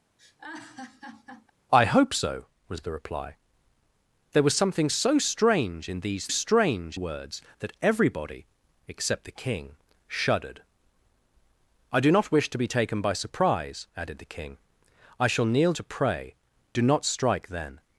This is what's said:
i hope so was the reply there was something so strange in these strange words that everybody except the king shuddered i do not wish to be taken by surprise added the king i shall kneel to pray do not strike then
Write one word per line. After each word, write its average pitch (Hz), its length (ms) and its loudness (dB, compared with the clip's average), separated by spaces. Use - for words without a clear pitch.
i 123 120 8
hope 185 280 6
so 67 340 -4
was 85 140 -8
the 87 100 -8
reply 71 460 -8
there 147 100 6
was 143 140 4
something 175 320 2
so 269 300 2
strange 120 720 0
in 92 120 -4
these 98 280 -4
strange 117 720 0
words 76 480 -8
that - 220 -8
everybody 123 640 0
except - 380 -4
the - 60 -14
king 78 440 -6
shuddered 90 540 -2
i 127 80 2
do 139 120 4
not 196 200 2
wish 151 200 2
to 127 80 -6
be 123 80 0
taken 110 340 -2
by 101 120 0
surprise 92 760 -2
added 85 220 -10
the - 120 -20
king 73 280 -12
i 123 80 2
shall 117 180 2
kneel 143 280 4
to - 100 -6
pray 76 520 -4
do 120 80 2
not 139 240 4
strike 110 420 0
then 76 320 -10